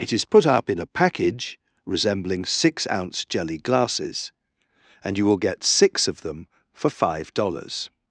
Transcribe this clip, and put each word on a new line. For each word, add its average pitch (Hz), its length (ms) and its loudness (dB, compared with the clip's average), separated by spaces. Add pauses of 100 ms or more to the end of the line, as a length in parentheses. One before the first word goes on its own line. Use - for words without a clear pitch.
It 117 100 -6
is 113 140 0
put 202 220 6
up 131 200 4
in 92 120 -2
a 85 80 -6
package 120 720 -2 (260)
resembling 95 580 -2
six - 460 0
ounce 92 340 -4
jelly 82 360 -4
glasses, - 720 -2 (720)
and 101 120 -4
you 101 120 2
will 104 100 4
get 92 260 -2
six - 440 2
of 95 140 -6
them 80 260 -10 (260)
for - 160 -2
five 80 460 -2
dollars. - 560 -6 (180)